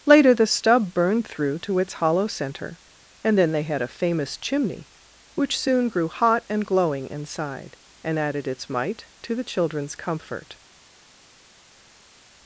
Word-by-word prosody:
Later 295 Hz, -3 st, +10 dB
the 225 Hz, -2 st, +4 dB
stub 220 Hz, -3 st, +4 dB
burned 200 Hz, +6 st, +2 dB
through 145 Hz, 0 st, -3 dB
to 190 Hz, +2 st, -3 dB
its 185 Hz, +1 st, 0 dB
hollow 170 Hz, +5 st, +1 dB
center, 160 Hz, -1 st, -7 dB, 0.4 s
and 220 Hz, -1 st, +3 dB
then 175 Hz, -4 st, +5 dB
they 150 Hz, -1 st, -1 dB
had 150 Hz, -4 st, -3 dB
a 120 Hz, -, -1 dB
famous 165 Hz, -2 st, -2 dB
chimney, 280 Hz, +1 st, -3 dB, 0.5 s
which 280 Hz, -4 st, 0 dB
soon 250 Hz, -2 st, +2 dB
grew 175 Hz, -6 st, -1 dB
hot 230 Hz, +7 st, +2 dB
and 210 Hz, 0 st, -1 dB
glowing 165 Hz, -9 st, 0 dB
inside, 145 Hz, -1 st, -8 dB, 0.3 s
and 160 Hz, -1 st, -2 dB
added 145 Hz, -2 st, -3 dB
its 130 Hz, 0 st, -6 dB
mite 155 Hz, -, -4 dB, 0.2 s
to 230 Hz, -, -4 dB
the 255 Hz, -, -4 dB
children's 155 Hz, -, -3 dB
comfort. 160 Hz, -2 st, -8 dB
175 Hz, 150 wpm, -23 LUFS, 150-220 Hz, 0.5 s, Later